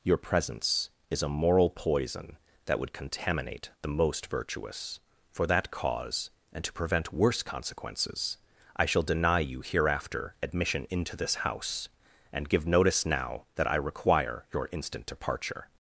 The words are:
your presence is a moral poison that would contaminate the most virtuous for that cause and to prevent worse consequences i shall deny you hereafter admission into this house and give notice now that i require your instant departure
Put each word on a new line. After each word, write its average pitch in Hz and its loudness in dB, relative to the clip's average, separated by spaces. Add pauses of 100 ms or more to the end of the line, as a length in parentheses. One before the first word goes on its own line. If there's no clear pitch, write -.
your 87 6
presence - -2 (220)
is 71 -2
a 76 0
moral 85 6
poison - -2 (280)
that 69 0
would 67 -4
contaminate 69 -4 (140)
the 76 -4
most 76 2
virtuous - -8 (300)
for - 0
that 90 2
cause 60 -4 (200)
and 85 -8
to - -6
prevent 82 0
worse 107 4
consequences - -6 (360)
i 85 4
shall 85 4
deny 82 4
you 65 -4
hereafter 73 0
admission 85 -2
into 90 -2
this - -4
house - -4 (460)
and 73 -4
give 80 4
notice 87 6
now 64 -2 (120)
that - 2
i 76 2
require 71 2
your 67 -2
instant 69 -6
departure - -6 (240)